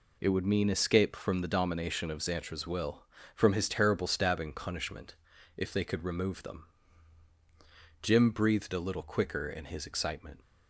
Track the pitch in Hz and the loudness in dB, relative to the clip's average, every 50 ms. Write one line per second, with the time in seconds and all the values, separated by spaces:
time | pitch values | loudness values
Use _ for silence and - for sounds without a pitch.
0 | _ _ _ _ - 98 95 95 90 98 104 104 104 101 95 - - - - 110 | _ _ _ _ 0 2 2 2 2 2 2 4 2 2 2 0 2 4 6 6
1 | 104 - - - - - 92 92 87 82 98 92 90 90 85 82 82 87 - - | 6 4 0 -6 -2 0 0 0 0 0 0 0 2 0 0 -2 -2 -4 -4 -4
2 | 87 80 78 76 - - 85 82 - - 82 76 - 85 87 90 80 73 - - | -4 -4 -4 -4 -4 -4 -4 -4 -4 -8 -10 -10 -6 -4 -4 -2 -2 -4 -6 -10
3 | - _ _ - - - _ - - 107 98 107 101 - - - 104 104 101 85 | -20 _ _ -20 -20 -20 _ 4 6 6 6 4 -2 -2 2 4 4 4 4 2
4 | 90 87 - - 98 90 90 85 80 76 73 - - - 90 82 - - - 67 | 0 -4 0 0 2 2 2 0 -2 -8 -8 -8 -8 -6 -6 -6 -8 -8 -10 -12
5 | 65 - - _ _ _ - - - - _ - - - - 98 87 - - 82 | -16 -18 -20 _ _ _ -20 -20 -20 -18 _ -8 -8 -4 -2 -4 -2 -2 -4 -4
6 | 82 90 85 87 92 98 90 - - - - 85 - _ _ _ _ _ - - | -4 -4 -2 0 -2 -2 -4 -6 -10 -12 -14 -14 -18 _ _ _ _ _ -20 -20
7 | - - - - - _ _ _ _ _ _ - - - - - - - - _ | -20 -20 -20 -20 -20 _ _ _ _ _ _ -20 -20 -20 -20 -20 -20 -20 -20 _
8 | - - 110 117 120 117 110 - 107 110 107 104 - - 92 90 85 95 92 - | 2 4 6 6 6 6 4 4 2 4 4 2 0 -4 -6 -4 -4 -4 -6 -6
9 | - - - - 101 - - 73 73 73 - - 73 69 82 - - - - - | -8 -4 -2 -2 -2 0 -2 -6 -6 -6 -8 -10 -10 -10 -10 -10 -10 -8 -8 -6
10 | - 80 78 76 - 76 71 - _ _ _ _ _ | -4 -4 -6 -6 -12 -16 -18 -18 _ _ _ _ _